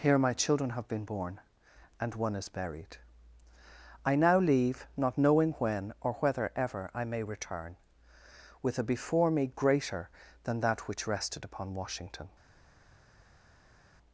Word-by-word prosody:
Here 145 -2 +6
my 130 -2 +4
children 140 +1 +2
have 120 -1 -6
been 110 -2 -4
born, 100 -1 -6 0.6
and 115 0 -3
one 110 -1 -1
is 100 0 -5
buried. 90 -6 -8 1.1
I 135 +1 +4
now 170 +5 +7
leave, 130 -7 +3
not 130 -2 0
knowing 150 +3 +6
when 105 -3 -1
or 125 -1 0
whether 130 -7 +1
ever 105 -8 -3
I 120 0 -2
may 115 -1 -3
return, 90 -5 -8 0.8
with 130 -1 -1
a 125 - +1
before 165 +8 +2
me 140 -4 +2
greater 135 +2 +1 0.3
than 115 -1 -2
that 115 -1 0
which - - -5
rested - - -2
upon 95 0 -9
Washington. 95 0 -8
120 Hz, 140 wpm, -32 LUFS, 105-135 Hz, 1.1 s, now